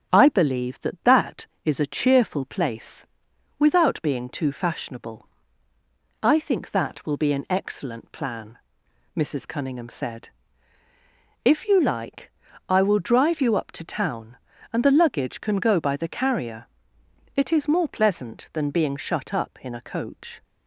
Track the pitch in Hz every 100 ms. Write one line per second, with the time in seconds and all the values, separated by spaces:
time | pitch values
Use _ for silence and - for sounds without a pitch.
0 | _ 190 277 - 151 127 123 - - -
1 | - 247 156 - - _ 165 143 143 -
2 | 254 262 233 147 135 - 156 110 - -
3 | - _ _ _ _ _ 294 359 302 -
4 | 151 127 123 - 151 - 175 160 - 123
5 | 120 113 _ _ _ _ _ _ _ _
6 | _ _ 220 311 - 214 - 190 139 -
7 | - 147 147 139 - - - - 131 117
8 | - - 139 117 107 113 _ _ _ _
9 | _ - 147 139 - 160 131 127 120 -
10 | 127 113 - _ _ _ _ _ _ _
11 | _ _ _ _ - 302 427 392 247 117
12 | 117 - - _ _ - - 185 196 208
13 | - 240 302 339 247 180 - - 165 -
14 | 180 117 110 - _ _ - 233 277 277
15 | 320 - 127 - - 202 226 185 143 139
16 | 165 - 269 226 120 110 - _ _ _
17 | _ _ _ - 277 320 294 339 330 -
18 | 214 - 120 110 - 160 147 165 151 139
19 | - 156 - 196 - - 127 117 - 131
20 | 117 - - - _ _